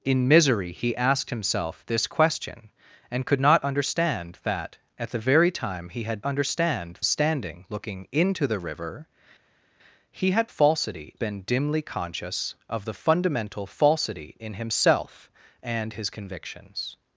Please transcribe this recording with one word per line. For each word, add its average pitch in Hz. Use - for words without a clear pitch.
In 131
misery 131
he 120
asked 131
himself 98
this 113
question, -
and 127
could 139
not 143
understand 135
that, 90
at 117
the 120
very 147
time 90
he 113
had 107
understand 139
standing 107
looking 101
into 170
the 113
river, 85
he 190
had 226
falsity 147
been 104
dimly 147
conscious -
of 107
the 107
fundamental 147
falsity 104
in 110
himself 113
and 113
his 104
convictions. -